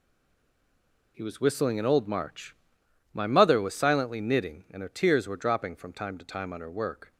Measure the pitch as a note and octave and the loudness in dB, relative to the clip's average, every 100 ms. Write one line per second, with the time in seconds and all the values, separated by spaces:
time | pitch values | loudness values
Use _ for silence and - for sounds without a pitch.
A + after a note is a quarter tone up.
0 | _ _ _ _ _ _ _ _ _ _ | _ _ _ _ _ _ _ _ _ _
1 | _ - A2 - C3+ - C3 G#2+ A2+ D3 | _ -10 -10 0 0 2 0 2 2 2
2 | G#2 G2+ D2 - - _ _ _ _ _ | 2 -4 -4 -10 -18 _ _ _ _ _
3 | _ - G#2 D3 G3+ B2 G2 - C#3+ D3 | _ -6 2 6 6 6 2 0 2 2
4 | B2 A#2 G#2+ C3 F2 D#2 - G2 F#2+ - | 0 -6 0 0 0 -12 -16 -12 -10 0
5 | F#3 C#3 G2 F#2+ A#2+ A#2 F#2+ - F2+ - | 4 4 0 -4 0 0 -2 -10 -14 -10
6 | G#2 F#2 E2+ G2 F#2 F2 E2 F2+ G#2 D2+ | -8 -10 -10 -8 -8 -8 -10 -6 -6 -6
7 | - | -18